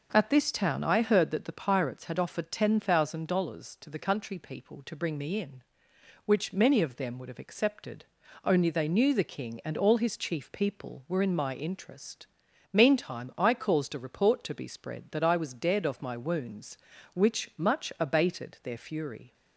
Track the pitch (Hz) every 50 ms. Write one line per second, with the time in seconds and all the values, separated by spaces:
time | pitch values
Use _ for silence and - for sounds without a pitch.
0 | _ _ - 214 202 - 285 294 - - - - 208 160 135 139 147 156 175 220
1 | 233 - 226 190 160 143 147 147 - - - - - - 196 190 170 131 - -
2 | - - 165 180 180 170 - - 151 _ - - 214 208 220 214 - - 180 160
3 | 151 147 - 160 160 151 180 190 185 135 107 85 107 - - _ - 143 143 156
4 | - - 196 214 - - 196 175 - - 135 - - _ 143 143 135 - 165 143
5 | 170 165 151 143 143 151 190 214 170 135 135 131 _ _ _ _ _ _ _ _
6 | _ - - _ _ - 208 202 - - - 190 214 269 285 226 170 131 123 -
7 | 135 120 120 127 131 123 120 - 135 - - - - 208 208 - - - 110 104
8 | - _ _ _ _ - - - - 196 190 180 175 165 151 165 151 151 170 208
9 | 262 285 277 220 170 - - - 127 113 113 - - 151 160 - 196 202 233 220
10 | 233 226 - - - - 170 147 - - - - 202 202 - _ - 131 120 131
11 | 131 - 180 185 196 196 180 165 143 135 131 - 151 165 190 - - - - 131
12 | - - - _ - _ _ _ _ _ _ _ _ _ - 196 233 269 285 240
13 | - - 127 117 123 127 - - 180 220 254 - - - 175 147 139 - - 131
14 | 120 131 - - 202 208 247 - - - 139 - 127 123 - - - 123 120 120
15 | - - - 156 156 165 175 170 160 135 127 120 - 170 196 208 175 147 131 -
16 | 143 127 120 120 120 156 175 160 123 117 101 104 - - - _ _ - - -
17 | - - _ 175 196 226 226 - - - _ - 156 202 269 - - - - _
18 | 165 139 160 156 170 180 175 - 127 120 - - _ 139 117 113 - - 156 156
19 | 156 143 113 110 120 123 _ _ _ _ _